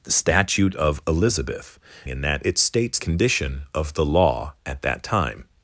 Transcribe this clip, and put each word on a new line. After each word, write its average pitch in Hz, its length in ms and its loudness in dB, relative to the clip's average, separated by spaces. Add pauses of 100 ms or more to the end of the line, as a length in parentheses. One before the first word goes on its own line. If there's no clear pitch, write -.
The - 100 -4
Statute 98 640 2
of 76 320 0
Elizabeth 82 680 -2 (320)
in 65 120 -8
that 73 240 -2
it 90 140 0
states - 420 0
condition 82 640 0 (120)
of 76 200 -2
the 80 100 2
law 73 500 2 (120)
at 67 160 -8
that 65 220 -4
time. 64 400 -2 (200)